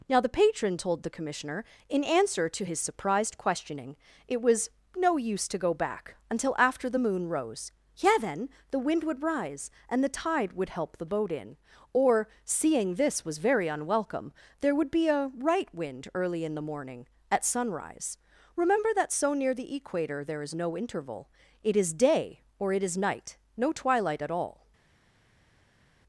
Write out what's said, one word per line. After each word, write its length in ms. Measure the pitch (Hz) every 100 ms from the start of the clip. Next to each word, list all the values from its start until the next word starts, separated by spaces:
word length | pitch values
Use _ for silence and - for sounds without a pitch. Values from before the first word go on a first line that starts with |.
| -
Now, 100 | 262
the 100 | 240
Patron 480 | - 427 - 208 175
told 260 | 185 170
the 60 | 160
Commissioner, 540 | - 156 151 147 160 - - _
in 140 | 277
answer 460 | 285 339 403 - 165
to 160 | -
his 180 | 185 160
surprised 560 | - - 196 196 220 -
questioning, 600 | 202 175 - 143 127 147 _ - -
it 140 | 247
was 300 | 240 226 - _ _ 370
no 200 | 359 320
use 300 | 226 202 -
to 100 | 190
go 160 | 180
back 420 | 165 156 107 - - _
until 240 | 226 269 -
after 300 | 254 - 254
the 100 | 254
moon 320 | 233 185 175
rose; 440 | 156 117 110 - _ _ -
yeah 200 | 381 440
then, 280 | 214 147 262 - _
the 80 | 269
wind 240 | 254 330
would 200 | 320 269
rise, 480 | 320 311 160 143 - - -
and 160 | 254
the 40 | 277
tide 440 | - 330 320 190
would 160 | 180 185
help 280 | - 156 -
the 80 |
boat 260 | 160 208 208
in. 240 | 147 101 143 _ - -
Or 360 | 254 269 226 214 -
seeing 500 | - - 311 294 190
this 300 | 180 294 -
was 140 | 160 151
very 300 | 202 254 170
unwelcome 640 | 151 151 220 202 - 127 - - _
there 140 | 285
would 160 | 285 302
be 180 | 330 330
a 220 | 294 277 262
right 360 | 285 370 -
wind 340 | 170 151 131 -
early 300 | 185 180 170
in 100 | 160
the 60 | 151
morning, 460 | 151 147 131 123 120 _ _
at 140 | 196
sunrise. 720 | - 240 240 156 85 - - - _ _ _ -
Remember 340 | 349 415 427
that 180 | 403 311
so 200 | - 285
near 220 | 285 262
the 200 | 247 254
equator 480 | 277 - 175 151 147
there 180 | 147 151
is 120 | 143
no 220 | 165 170 170
interval 520 | 233 180 135 104 - _ _ _
it 140 | 220 202
is 160 | 180
day, 480 | 160 262 294 107 - _ _
or 140 | 196
it 100 | 196
is 140 | 190 180
night, 400 | 196 117 - - _ -
no 160 | 262
twilight 480 | 320 262 254 180 151
at 100 | 147
all. 360 | 175 135 - _ _ _ _ _ _ _ _ _ _ _ _ _ _